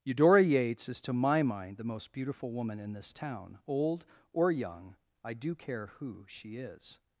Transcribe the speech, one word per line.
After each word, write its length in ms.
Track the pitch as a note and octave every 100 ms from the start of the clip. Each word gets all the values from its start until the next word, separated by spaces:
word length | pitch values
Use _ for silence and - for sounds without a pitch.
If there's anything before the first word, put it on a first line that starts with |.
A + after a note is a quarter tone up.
Eudora 380 | C3+ B2 D#3+ G3
Yates 480 | F#3 C3+ A#2+ A#2 -
is 100 | A#2+
to 140 | -
my 300 | B2 C3 D#3
mind 340 | C#3 G2+ F#2 G2+
the 60 |
most 280 | A2+ A2 -
beautiful 400 | C3 C3 C3+ B2+
woman 280 | A#2 A#2 G#2
in 140 | G#2
this 200 | G#2 -
town, 460 | - D3+ A2+ F2+ F#2 -
old 360 | C#3 D#3 E3+ - - _
or 180 | E3 F3
young, 440 | D#3 G2+ E2+ F#2 F#2+ _ _
I 120 | A2+
do 180 | A#2 D3
care 380 | E3 - A#2 G#2 -
who 280 | C#3 F#2+ G2+
she 300 | - A2 A2+
is. 420 | B2 E2+ - - _ _